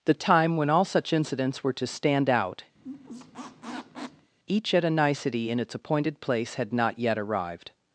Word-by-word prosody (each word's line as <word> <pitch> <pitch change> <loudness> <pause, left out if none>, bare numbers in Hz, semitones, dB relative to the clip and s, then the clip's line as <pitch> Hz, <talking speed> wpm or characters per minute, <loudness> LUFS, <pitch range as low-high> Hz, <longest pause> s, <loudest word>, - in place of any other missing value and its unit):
The 155 - +5
time 165 -2 +4
when 150 -1 +1
all 170 +5 +5
such 180 -3 -1
incidents 140 -3 -1
were 135 -2 0
to 130 - -4
stand 140 +2 0
out, 120 -3 0 1.8
each 210 0 0
at 175 - +5
a 165 - +1
nicety 140 -6 0
in 120 +1 -1
its 115 - -5
appointed 150 -1 -2
place, 120 -3 -3
had 125 -2 -5
not 115 -2 0
yet 115 -2 0
arrived. 100 -5 -5
140 Hz, 165 wpm, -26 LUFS, 120-160 Hz, 1.8 s, The